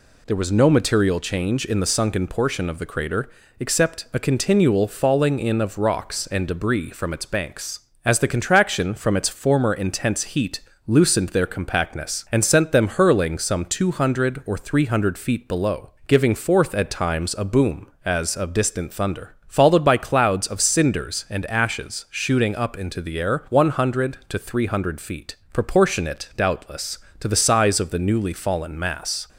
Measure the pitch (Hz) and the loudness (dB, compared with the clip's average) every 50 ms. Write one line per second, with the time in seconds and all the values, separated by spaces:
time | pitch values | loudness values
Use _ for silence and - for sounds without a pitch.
0 | _ _ - _ - - 110 92 95 87 101 107 131 156 151 123 - - 117 107 | _ _ -20 _ -6 -4 -2 -2 0 0 4 4 6 6 6 4 4 4 2 4
1 | 101 95 87 87 - - 104 92 90 95 117 131 - - 113 101 92 - - - | 4 4 2 0 -2 -4 -4 -2 -2 -2 -2 -2 -2 -2 -2 0 0 0 0 0
2 | 113 107 98 98 92 - - - 120 135 - - 90 87 82 85 85 - - 80 | 0 0 0 -2 -4 -2 -2 -2 -2 -2 -2 -4 -4 -6 -6 -8 -10 -8 -6 -6
3 | 76 76 85 104 131 - - _ _ _ _ _ 123 - - - 165 160 - - | -6 -4 -4 -6 -6 -8 -16 _ _ _ _ _ -6 -4 2 2 0 0 0 -12
4 | - _ - 123 - - - - - - 196 208 180 135 101 98 104 104 - - | -14 _ -6 -4 0 0 0 0 2 2 4 4 4 4 4 2 2 0 -2 -2
5 | - 131 135 143 147 147 143 123 110 117 110 113 110 101 - 101 104 104 92 - | 2 2 2 2 2 0 0 -2 -2 -2 0 0 -2 -4 -2 0 0 0 0 -2
6 | - - - - - - 98 95 92 82 87 85 98 110 123 104 80 78 - - | -6 -8 -8 -8 -6 -4 -4 -4 -2 -2 -4 -4 -2 -2 -2 -2 -4 -6 -8 -8
7 | - 85 80 - - - - 104 85 69 - - - - - - _ _ _ _ | -6 -6 -6 -8 -8 -6 -6 -6 -6 -6 -10 -12 -12 -12 -12 -14 _ _ _ _
8 | _ 117 117 - - 127 - 120 - - 180 196 208 - - - 90 92 107 - | _ 0 2 2 0 0 0 -2 0 4 4 4 4 2 0 -2 -2 -2 -4 -2
9 | - 113 101 95 - - - - - 135 139 139 127 110 101 - 95 95 - - | -2 0 0 0 0 -2 -6 -2 2 2 2 4 4 2 0 0 -2 -4 -4 -2
10 | - 117 104 - - - - 151 117 87 - - - _ _ _ _ - 110 147 | -2 -2 -2 -2 -6 -4 -2 -2 -2 -2 -6 -12 -16 _ _ _ _ 2 4 4
11 | 175 - - 113 92 - - 95 92 - - 98 87 - - 90 82 - - 78 | 6 6 4 0 0 0 0 -2 -2 -2 -4 -8 -6 -2 -2 -2 -2 -2 -6 -12
12 | 78 - - - - - - 113 113 - - 160 160 160 - 127 110 98 - - | -10 -8 -8 -10 -6 -2 0 0 2 4 4 4 4 4 4 4 4 2 2 4
13 | 190 185 139 101 87 80 80 82 - - 101 90 87 - - - 185 185 - - | 4 4 6 4 2 0 -2 -4 -2 -2 -2 -2 -2 -4 -2 -2 -2 -2 0 0
14 | 139 131 127 123 127 131 131 135 - - 101 - - - - 147 151 110 123 107 | 0 0 0 0 -2 -2 -4 -6 -6 -6 -6 -6 -4 0 0 0 2 2 0 0
15 | 101 98 87 - - - 120 110 - _ 95 90 92 107 90 - - - _ _ | 0 0 -2 -2 -4 -4 -4 -4 -4 _ -4 -2 -2 -2 -2 -4 -8 -18 _ _
16 | - - 139 131 131 120 107 - - - 175 190 165 - - 104 95 - - - | 0 2 4 4 4 2 0 0 0 2 4 4 4 2 0 -2 -2 -2 -2 -4
17 | 90 85 82 80 85 87 - - 104 98 107 135 135 107 78 - - - _ _ | -2 -2 0 -2 -2 -4 -4 -4 -4 2 2 2 2 2 0 -6 -12 -20 _ _
18 | _ 95 90 85 82 - - - 98 85 85 107 104 - - 95 85 78 - - | _ -2 -2 0 -2 -4 -4 -6 -6 -2 -2 0 -2 0 -2 -4 -8 -8 -4 -4
19 | 101 98 87 - 92 - - _ _ - - - 139 156 170 170 147 147 127 117 | -4 -4 -4 -6 -10 -18 -20 _ _ -4 2 4 6 6 6 6 4 4 2 2
20 | - - 143 131 123 107 95 95 - - 104 90 - - - 165 156 139 95 80 | 0 0 2 2 4 4 2 0 -2 -6 -2 -2 0 0 2 2 2 2 2 -2
21 | 62 62 - - - _ 104 98 95 - 110 113 117 110 - - - - - - | -6 -6 -8 -10 -10 _ -8 -6 -6 -2 0 0 0 0 -2 -8 -10 -10 -12 -14
22 | - _ - - - - 135 127 117 104 101 104 120 113 - 98 95 90 - 92 | -14 _ -10 -6 -2 0 2 2 2 0 0 -2 -4 -4 -4 -8 -8 -8 -8 -8
23 | 82 85 80 82 82 95 123 147 - - 117 135 156 160 139 - 127 127 120 127 | -8 -6 -4 -4 -2 -2 -2 -4 -4 2 4 4 4 4 2 0 0 0 0 -2
24 | 131 131 131 - - _ - 98 - - - 120 120 104 110 98 90 90 80 76 | -4 -4 -6 -10 -12 _ -8 -8 -8 -4 -2 -2 -2 0 -2 -2 -2 -4 -6 -8
25 | - - 95 78 - - - _ _ _ - - 110 - - 185 196 - - - | -10 -10 -12 -10 -10 -16 -20 _ _ _ -4 -4 -2 2 4 4 4 4 2 -4
26 | 85 78 69 - - - - - 98 95 85 - - - 71 - - - - - | -4 -4 -6 -10 -12 -12 -4 0 0 0 0 -2 -8 -16 -12 -12 -10 -10 -12 -14
27 | - - - - - 104 104 - - - 117 113 110 104 98 - 98 82 - 87 | -16 -20 -16 -8 -4 -2 0 2 2 4 4 6 4 4 4 2 -2 -2 -2 0
28 | 90 98 110 117 101 90 82 - - 101 92 82 80 82 78 80 87 90 78 - | 2 2 2 2 0 -4 -6 -4 -2 -2 -2 -2 -4 -8 -8 -4 -4 -4 -4 -6
29 | - - - - - - - | -8 -8 -8 -8 -10 -12 -18